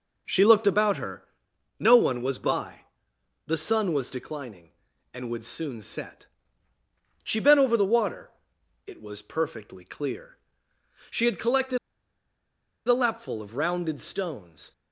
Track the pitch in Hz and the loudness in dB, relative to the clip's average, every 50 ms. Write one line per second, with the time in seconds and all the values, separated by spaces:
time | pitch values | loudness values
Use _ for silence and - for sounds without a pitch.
0 | _ _ _ _ _ - - 180 202 214 226 214 220 202 170 208 214 208 185 143 | _ _ _ _ _ -4 2 4 8 8 6 6 6 2 2 4 2 2 0 -2
1 | 123 98 92 - _ _ _ _ _ _ _ _ _ _ _ _ 151 208 - 240 | -4 -8 -8 -12 _ _ _ _ _ _ _ _ _ _ _ _ 6 6 6 8
2 | 180 139 123 123 120 135 131 - - 139 135 151 110 92 - - _ _ _ _ | 6 4 0 0 -2 -2 -2 0 0 0 0 0 -4 -8 -12 -20 _ _ _ _
3 | _ _ _ _ _ _ _ _ _ - 160 - - - 220 220 208 185 156 143 | _ _ _ _ _ _ _ _ _ -4 -2 -2 0 0 0 0 2 0 0 -2
4 | 123 - - 131 - - 151 147 139 120 98 87 85 - _ _ _ _ _ _ | -2 -2 -6 -8 -8 -8 -8 -8 -8 -10 -12 -16 -20 -20 _ _ _ _ _ _
5 | _ _ - 127 127 117 120 117 107 - - - 160 147 123 113 104 - - - | _ _ -10 -8 -6 -4 -6 -6 -6 -8 -6 -4 -4 -6 -6 -6 -6 -4 -4 -6
6 | 123 90 - _ - _ _ _ _ _ _ _ _ _ _ _ _ _ _ _ | -6 -10 -14 _ -20 _ _ _ _ _ _ _ _ _ _ _ _ _ _ _
7 | _ _ _ _ _ - - 220 175 277 294 285 269 240 226 208 202 190 226 233 | _ _ _ _ _ -4 -4 2 6 6 6 6 6 4 4 2 2 2 2 2
8 | 220 170 104 92 85 - _ _ _ _ _ _ _ _ _ _ _ - 120 107 | 2 0 -4 -8 -16 -20 _ _ _ _ _ _ _ _ _ _ _ -14 -14 -12
9 | 107 104 104 - - - - 160 160 139 - 113 98 - 98 92 87 _ - - | -10 -10 -10 -10 -12 -6 -2 -2 -2 -2 -4 -12 -12 -12 -16 -18 -16 _ -8 -6
10 | 147 139 117 92 69 - - _ _ _ _ _ _ _ _ _ _ _ _ _ | -4 -4 -4 -8 -10 -18 -20 _ _ _ _ _ _ _ _ _ _ _ _ _
11 | - - - - 233 240 196 - - 233 262 262 262 254 247 247 _ _ _ _ | -20 -8 -4 0 0 0 0 0 0 2 2 2 0 0 -4 -4 _ _ _ _
12 | _ _ _ _ _ _ _ _ _ _ _ _ _ _ _ _ _ 233 240 254 | _ _ _ _ _ _ _ _ _ _ _ _ _ _ _ _ _ 0 2 2
13 | 254 233 196 - - 139 120 107 107 101 110 131 156 175 180 180 175 160 147 127 | 2 0 -2 -4 -6 -6 -6 -6 -6 -6 -4 -2 -2 0 0 -2 -2 -4 -4 -6
14 | 120 - - 196 190 175 143 107 90 85 78 - - - _ _ _ _ | -6 -6 -4 -4 -4 -4 -6 -8 -12 -18 -18 -18 -18 -18 _ _ _ _